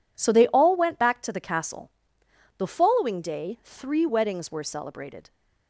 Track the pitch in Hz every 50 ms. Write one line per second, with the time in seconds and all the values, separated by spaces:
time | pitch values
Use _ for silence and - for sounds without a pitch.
0 | _ _ _ - - 254 214 226 240 - - 262 302 349 381 349 339 339 - _
1 | 240 240 247 _ - - 196 185 - - 175 160 160 - - - - _ _ _
2 | _ _ _ _ _ _ _ _ _ _ _ _ 190 175 - - 339 415 494 494
3 | 359 240 196 175 165 170 151 147 151 175 233 _ _ - - - - 262 294 311
4 | 339 311 226 220 220 214 190 175 165 - - 156 147 - - 151 - 143 - -
5 | 139 143 120 87 _ - _ _ _ _ _ _ _